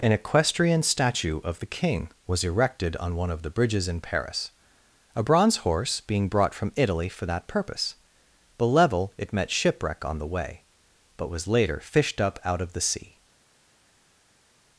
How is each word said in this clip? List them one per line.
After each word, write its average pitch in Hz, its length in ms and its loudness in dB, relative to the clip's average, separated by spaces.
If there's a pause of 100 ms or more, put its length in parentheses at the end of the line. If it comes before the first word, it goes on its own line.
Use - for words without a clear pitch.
An 113 80 6
equestrian 160 680 4
statue 120 600 0
of 87 160 -4
the - 80 -8
king 104 420 -2 (160)
was 90 180 0
erected 90 520 0
on 87 200 -4
one 87 140 -2
of 82 140 -6
the 85 80 -6
bridges 107 360 2
in 85 140 -4
Paris, - 480 -4 (680)
a 117 60 -2
bronze 175 360 4
horse 87 440 -2
being 101 260 0
brought 101 280 2
from - 200 -6
Italy 92 320 0
for - 200 -8
that 87 200 -4
purpose; - 480 -4 (640)
below 120 600 4
it 104 160 -6
met 92 180 -2
shipwreck - 540 -2
on 76 120 -4
the 76 80 -6
way, 85 380 -6 (540)
but 76 120 -6
was 85 180 -6
later 101 340 2
fished - 400 0
up 98 240 -2
out 90 160 -2
of 87 100 -6
the 87 80 -8
sea. - 400 -6 (1600)